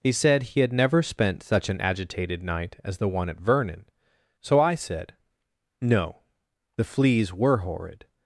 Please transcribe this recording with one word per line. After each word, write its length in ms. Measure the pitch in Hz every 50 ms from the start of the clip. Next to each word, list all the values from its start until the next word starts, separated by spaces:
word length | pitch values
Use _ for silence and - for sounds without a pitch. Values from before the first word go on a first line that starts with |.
He 100 | - 131
said 320 | 123 - - 151 143 139 127
he 180 | - - 139
had 120 | 131 123 123
never 300 | 123 127 135 160 170 165
spent 400 | - - - 110 98 90 - -
such 260 | - 107 98 - -
an 100 | 95 92
agitated 640 | - 92 92 95 92 90 - - 90 87 90 87
night 360 | 90 90 85 85 85 87 - - -
as 120 | 98 92
the 100 | - 107
one 200 | 98 92 92 90
at 120 | 85 80 -
Vernon. 460 | 87 110 127 143 123 90 82 82 - _ _ _ _ _ _ _ _ _ _ _
So 180 | - - 143 143
I 160 | 151 170 170
said 400 | 156 - - 87 78 - - _ _ _ _ _ _ _ _ _ _ _ _ _ _
No, 360 | 127 120 117 101 82 82 - _ _ _ _ _ _ _ _ _ _ _ _
the 80 | - 110
fleas 480 | - - - 135 135 120 113 107 90
were 260 | 90 90 120 139 135 110
horrid. 480 | 87 85 82 87 87 82 78 - - _ _ _ _